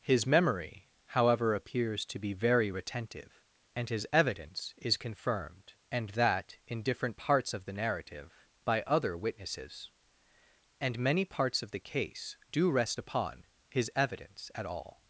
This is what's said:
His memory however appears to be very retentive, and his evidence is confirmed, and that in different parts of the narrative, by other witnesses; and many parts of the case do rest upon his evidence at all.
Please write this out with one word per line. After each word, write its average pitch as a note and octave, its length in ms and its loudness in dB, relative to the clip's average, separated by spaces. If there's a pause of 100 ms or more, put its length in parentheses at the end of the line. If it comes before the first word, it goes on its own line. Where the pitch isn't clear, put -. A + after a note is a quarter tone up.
His B2+ 240 4
memory C3 640 2 (160)
however A#2 480 4
appears A2 520 -2
to - 140 -8
be G2+ 140 -2
very A2 380 4
retentive, - 720 -8 (340)
and A#2+ 120 -2
his A2+ 240 -2
evidence G#2+ 680 0
is A#2 180 0
confirmed, G2 800 -6 (180)
and A#2 180 -2
that G#2 460 2 (100)
in A#2 160 -4
different A#2+ 340 -2
parts - 360 2
of G2+ 140 -8
the G2 60 -6
narrative, F2+ 600 -4 (320)
by A2+ 220 2
other C3 300 2
witnesses; F#2 760 -6 (920)
and B2 180 -2
many C#3+ 260 2
parts - 380 -2
of G#2 80 -12
the - 100 -4
case - 560 -6 (140)
do F3 200 2
rest B2 300 0
upon C#2+ 460 -4 (260)
his A#2+ 260 0
evidence - 580 -4
at G#2 120 -6
all. E2+ 440 -10